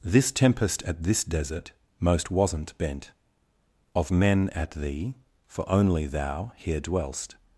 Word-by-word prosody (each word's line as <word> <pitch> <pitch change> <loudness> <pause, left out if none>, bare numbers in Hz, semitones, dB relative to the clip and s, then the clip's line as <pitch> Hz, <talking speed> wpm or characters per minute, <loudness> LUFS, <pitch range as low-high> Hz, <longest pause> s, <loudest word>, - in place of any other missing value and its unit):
This 130 +2 +5
tempest 125 -8 +4
at 85 -2 -5
this 110 +6 +3
desert 80 -3 -5 0.3
most 85 +2 +2
wasn't 90 -4 0
bent; 70 -6 -5 0.8
Of - - 0
men 95 +1 +4
at 80 -1 -5
thee, 75 - -6 0.3
for - - -7
only 95 -5 +4
thou 70 - -5
here 80 -5 -4
dwell'st. 80 -6 -4
85 Hz, 135 wpm, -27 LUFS, 75-100 Hz, 0.8 s, This